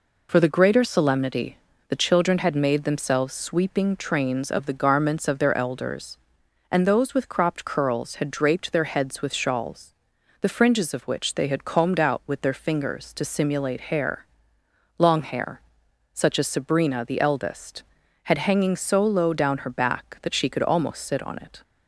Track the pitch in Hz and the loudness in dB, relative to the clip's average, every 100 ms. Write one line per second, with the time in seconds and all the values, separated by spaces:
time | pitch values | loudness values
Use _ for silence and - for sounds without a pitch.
0 | _ _ _ 175 160 175 190 226 247 - | _ _ _ 4 4 6 6 6 2 2
1 | 143 135 131 123 - - _ _ _ - | 4 2 0 -4 -6 -10 _ _ _ -4
2 | - 175 175 180 180 147 143 147 147 147 | 2 4 4 2 2 2 2 2 0 -4
3 | - 131 131 - - 165 190 - 196 190 | 0 0 0 -6 -4 -2 0 0 -2 -2
4 | - 156 131 131 135 - 139 135 139 139 | -2 0 0 -2 -2 -4 -4 0 2 4
5 | 151 156 - 139 143 - 127 127 123 131 | 2 0 -4 0 0 2 -2 -4 -8 -8
6 | - - _ _ _ _ _ 180 185 214 | -12 -20 _ _ _ _ _ 2 4 2
7 | 262 269 - - 170 - - - 139 117 | 2 -2 -2 0 0 -2 -6 -2 0 -2
8 | - - 147 - 147 170 - 170 156 147 | -4 -6 -6 0 2 2 0 -2 0 -2
9 | 135 - 143 - - 123 92 - - _ | -2 -4 -6 -4 -2 -2 -6 -12 -20 _
10 | _ _ _ _ 202 - 240 226 165 127 | _ _ _ _ -4 2 2 4 -2 -6
11 | - - - - 143 139 - - 170 175 | -6 -6 -4 -2 -2 -2 0 0 2 2
12 | 151 123 - 139 139 135 - 156 135 - | 2 0 -4 -2 -2 -2 -4 -2 -4 -8
13 | - - - - 147 143 139 127 - 156 | -12 -8 -6 -2 -2 0 -4 -6 -4 -2
14 | 127 - _ _ _ _ _ _ _ - | -2 -6 _ _ _ _ _ _ _ 2
15 | 170 160 135 127 - - _ _ _ _ | 4 4 -2 -6 -8 -10 _ _ _ _
16 | _ - 156 - 143 147 135 160 160 123 | _ 0 0 2 -2 -4 0 0 2 -2
17 | 117 135 147 139 92 - - - _ _ | -4 0 0 0 -4 -10 -16 -20 _ _
18 | _ _ - 151 202 196 190 180 - 196 | _ _ -2 0 2 2 2 -2 0 2
19 | 214 196 170 160 143 135 131 123 123 - | 2 2 0 2 0 0 -6 -2 -2 -2
20 | _ - - - 135 - - 170 135 - | _ -10 -6 -2 -2 0 0 2 0 -6
21 | - 139 - - - - _ _ | -6 -6 -6 -12 -14 -20 _ _